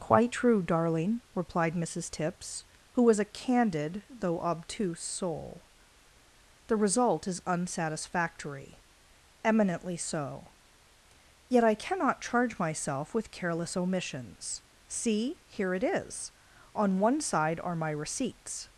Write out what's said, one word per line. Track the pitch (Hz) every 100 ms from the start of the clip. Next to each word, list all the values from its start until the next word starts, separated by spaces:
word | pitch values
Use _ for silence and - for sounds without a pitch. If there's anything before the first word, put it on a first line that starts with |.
"Quite | - 220 240
true, | - 247 220
darling," | 170 165 165 160 175 233 -
replied | 190 170 180 165
Missus | 170 165 175 -
Tipps, | - 151 - - - - - -
who | -
was | 233 208
a |
candid | 202 - - 247 233 160 151 196 -
though | 247 185 170
obtuse | 170 165 - - 196 165
soul; | - - 185 147 127 - - - - - - - - - - _ -
"the | 220
result | 208 220 247 156 -
is | 180
unsatisfactory, | - 175 180 - 160 156 - 180 165 - 156 139 135 - - _ - - _ _
eminently | 226 220 196 165 180 170
so; | - 165 135 135 - - _ _ _ _ _ - _ _ _
yet | 247
I | 226
cannot | 214 - 381 269 -
charge | - 240 247 226
myself | 165 156 - 139 156
with | 226 214
careless | - 180 165 170
omissions. | 190 180 185 - 135 120 - - - _ _ -
See | - 233 208 240 359 _
here | - 185
it | 185
is; | 269 - - - - - - - - -
on | 202 190
one | 214 302
side | - 165 156 170
are | -
my | 170 156
receipts. | 151 156 - 254 - - - -